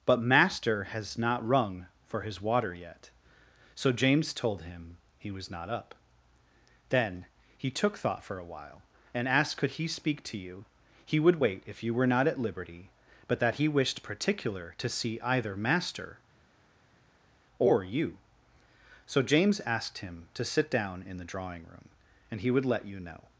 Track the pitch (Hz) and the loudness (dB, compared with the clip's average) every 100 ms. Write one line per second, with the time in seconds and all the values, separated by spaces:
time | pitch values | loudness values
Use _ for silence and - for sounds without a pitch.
0 | - 123 117 139 180 - 117 104 95 110 | 4 4 8 8 8 4 0 0 -2 -6
1 | 104 - 117 123 113 135 107 90 90 _ | -6 -2 0 0 2 2 2 -4 -14 _
2 | _ 110 107 92 104 123 107 87 85 - | _ -6 -6 -6 0 0 0 -8 -14 -18
3 | - _ _ - - _ - - 135 113 | -20 _ _ -20 -20 _ -20 0 0 4
4 | 131 143 156 - 117 95 82 87 85 87 | 4 4 2 -2 -2 -4 -8 -14 -16 -18
5 | _ _ 104 95 92 90 87 113 - - | _ _ -10 -10 -10 -10 -6 -8 -8 -20
6 | _ _ _ _ _ _ _ _ _ 131 | _ _ _ _ _ _ _ _ _ 2
7 | 110 90 90 _ _ _ 131 - 208 202 | 2 -4 -14 _ _ _ -6 0 0 0
8 | 117 90 - 95 87 78 71 65 _ _ | -2 -2 -8 -10 -8 -12 -14 -18 _ _
9 | _ 120 127 135 147 - 135 - 160 - | _ -4 2 2 2 -2 -4 -2 -6 -2
10 | 156 147 - 107 90 92 107 _ _ - | -2 -2 -6 -10 -10 -14 -18 _ _ -20
11 | - 156 160 165 120 95 - 101 113 117 | -2 4 4 6 0 0 -12 -6 -2 2
12 | 127 123 143 139 113 90 87 85 95 _ | 4 4 2 0 -4 -4 -12 -14 -18 _
13 | _ - - 120 120 110 151 143 127 - | _ -20 -4 2 2 2 2 2 2 -2
14 | - 101 - 202 120 95 85 - 120 - | -10 -2 -2 0 -4 -6 -12 -6 -6 -4
15 | 117 110 120 127 107 98 110 170 - - | -4 -4 0 0 0 -4 0 0 -2 -10
16 | 87 - _ _ _ _ _ _ _ _ | -14 -16 _ _ _ _ _ _ _ _
17 | _ _ _ _ _ _ 123 123 92 123 | _ _ _ _ _ _ 4 4 2 -2
18 | 120 - _ _ _ _ _ _ - - | -4 -6 _ _ _ _ _ _ -20 -20
19 | - 143 117 147 202 202 - 113 - - | 0 0 4 4 6 2 0 -2 -4 -10
20 | 95 85 87 - 120 - 151 123 98 90 | -12 -12 -12 -8 0 0 2 0 -2 -6
21 | 92 92 85 98 92 85 82 90 - _ | -8 -10 -8 -8 -8 -10 -14 -20 -20 _
22 | _ _ _ 110 117 131 131 110 101 98 | _ _ _ -4 2 2 2 0 -2 -12
23 | 87 80 - | -12 -14 -20